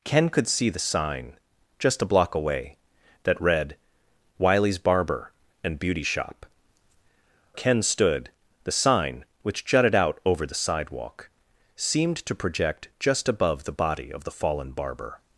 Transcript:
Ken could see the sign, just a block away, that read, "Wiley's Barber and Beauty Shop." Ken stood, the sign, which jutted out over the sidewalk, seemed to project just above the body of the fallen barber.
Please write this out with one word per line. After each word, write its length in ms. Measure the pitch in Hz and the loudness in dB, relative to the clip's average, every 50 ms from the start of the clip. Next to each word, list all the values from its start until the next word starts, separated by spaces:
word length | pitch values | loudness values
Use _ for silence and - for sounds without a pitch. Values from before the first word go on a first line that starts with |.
| _ | _
Ken 260 | - 143 151 165 165 | 4 4 4 4 4
could 180 | - 151 117 | 2 0 0
see 220 | - - - 123 113 | 0 -2 0 0 0
the 100 | 87 - | 0 -2
sign, 560 | - - - 87 76 76 71 65 62 58 - _ _ _ _ _ _ _ _ _ | -4 -2 -2 0 -2 -2 -4 -6 -10 -14 -18 _ _ _ _ _ _ _ _ _
just 220 | - 135 - - | 0 0 2 2
a 40 | 107 | 0
block 300 | 95 101 92 87 - - | 4 4 4 4 4 0
away, 420 | 80 76 76 71 65 60 - - _ _ _ _ _ _ _ _ _ _ | -4 -2 -2 -2 -4 -6 -12 -18 _ _ _ _ _ _ _ _ _ _
that 180 | 90 87 - | -2 0 2
read, 360 | 82 87 85 78 76 71 76 _ _ _ _ _ _ _ _ _ _ _ _ - | 2 2 2 2 0 -4 -10 _ _ _ _ _ _ _ _ _ _ _ _ 0
"Wiley's 400 | 92 92 95 101 104 101 98 90 | 2 4 4 4 4 2 0 0
Barber 540 | _ 92 90 92 90 78 73 60 - - _ _ _ _ _ _ | _ 2 2 2 2 0 -4 -6 -8 -16 _ _ _ _ _ _
and 160 | - 87 80 71 | -6 -6 -4 -2
Beauty 240 | 90 90 90 78 | -2 -2 -2 -2
Shop." 440 | 71 - - 73 65 - - _ - _ _ _ _ _ _ _ _ _ _ _ _ _ _ _ _ _ _ _ _ _ | -4 -4 -4 -4 -6 -8 -12 _ -20 _ _ _ _ _ _ _ _ _ _ _ _ _ _ _ _ _ _ _ _ _
Ken 320 | _ - - 127 123 113 | _ -2 2 2 2 4
stood, 480 | 104 - - - 107 87 76 65 62 - _ _ _ _ _ _ _ | 2 0 2 4 4 4 4 0 -6 -12 _ _ _ _ _ _ _
the 60 | - | -4
sign, 540 | - - - 135 131 104 78 67 62 62 - _ _ _ | -4 2 2 4 4 4 2 -2 -6 -10 -16 _ _ _
which 220 | _ 104 - - - | _ -6 -6 -4 -2
jutted 300 | - - 131 123 113 101 | 2 2 4 4 6 4
out 260 | 101 90 76 76 - _ | 4 4 2 0 0 _
over 220 | 92 90 76 78 | 0 2 2 -2
the 80 | 73 - | -6 -4
sidewalk, 760 | - - - 82 78 73 - 69 62 60 57 _ - - - _ _ _ _ _ _ _ _ _ | -6 -4 -2 -2 -4 -4 -6 -8 -10 -10 -10 _ -18 -20 -20 _ _ _ _ _ _ _ _ _
seemed 420 | - - - - 156 160 170 170 | -8 -6 -2 0 0 0 0 -2
to 180 | - - - 120 | -4 -6 -8 -6
project 540 | - - 90 82 - 87 78 76 _ - - _ _ | -4 -4 -4 -2 0 -2 -2 -2 _ -14 -20 _ _
just 300 | - 139 135 - - - | -2 0 0 0 0 -2
above 360 | 117 - 92 85 78 71 - | 0 2 0 0 0 -2 -6
the 80 | - | -10
body 400 | 76 - 82 78 78 - 64 65 | -4 -2 -2 -2 -2 -4 -8 -12
of 120 | 73 73 - | -12 -10 -10
the 60 | - | -12
fallen 400 | - - - 80 73 73 67 67 | -8 -4 -2 -2 -2 -4 -6 -8
barber. 500 | 67 69 71 67 64 62 58 58 - - _ _ _ | -8 -8 -8 -8 -8 -10 -12 -14 -14 -18 _ _ _